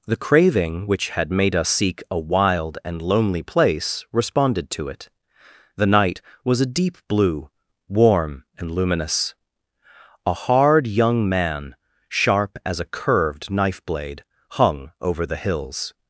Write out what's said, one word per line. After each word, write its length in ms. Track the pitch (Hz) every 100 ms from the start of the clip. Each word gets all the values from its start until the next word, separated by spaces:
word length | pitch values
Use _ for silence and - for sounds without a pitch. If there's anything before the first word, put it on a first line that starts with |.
| -
The 80 | 113
craving 720 | - 151 180 117 82 82 101
which 220 | 98 -
had 220 | - 80
made 240 | 95 98
us 140 | 90 80
seek 340 | - 98 - -
a 80 | 87
wild 600 | 78 92 98 90 80 78
and 160 | 87 85
lonely 420 | 85 104 107 87
place 640 | - 170 135 76 - - -
responded 580 | 117 - - 135 92 73
to 160 | - 71
it. 220 | 67 - _ _ _ - - _ -
The 100 | 101
night 340 | 104 95 90 - -
was 160 | 123 123
a 40 |
deep 320 | 131 135 185 - _
blue, 420 | 104 95 76 71 _ _ _ _
warm 560 | 101 117 92 78 67 _ -
and 140 | 85
luminous. 640 | 85 90 85 80 - - - _ _ _ _ _ - - _
A 80 | -
hard 560 | 87 - 127 143 156 123
young 420 | 104 113 120 101
man, 480 | 92 85 73 71 - _ _ _
sharp 500 | - - 101 101 -
as 140 | - 85
a 60 |
curved 680 | 82 - - 113 78 73 -
knife 340 | 98 98 95 -
blade, 360 | 78 73 71 _ _ _
hung 420 | - 113 71 69 _
over 260 | 90 82 78
the 100 | 78
hills. 580 | 104 80 67 - - _